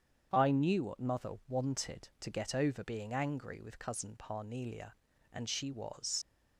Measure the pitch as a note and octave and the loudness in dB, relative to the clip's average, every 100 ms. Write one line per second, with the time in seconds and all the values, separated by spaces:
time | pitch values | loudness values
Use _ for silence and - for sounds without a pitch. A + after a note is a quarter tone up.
0 | _ _ _ D#3 C#3 C#3 D#3 G3 A2 - | _ _ _ 6 8 8 6 4 2 -2
1 | B2 B2 A2 G2+ - B2+ C3+ C3 - - | 0 0 -2 -8 -2 0 0 0 -4 -6
2 | - _ - A2+ G#2 C3 D3 B2 G#2+ A2+ | -14 _ -6 -4 0 2 2 2 -4 -4
3 | G#2 B2+ C#3+ C#3+ A2 G2+ - - - A#2 | -2 0 0 -2 -6 -10 -12 -8 -6 -4
4 | G2+ A2 - G#2+ G#2+ B2 A#2+ G#2+ G#2+ - | -6 -10 -6 -6 -4 -4 -4 -6 -10 -14
5 | _ _ _ - A#2 - C#3 A#2+ G#2 - | _ _ _ -6 -2 -2 -2 -4 -8 -6
6 | - - - _ _ | -2 -2 -4 _ _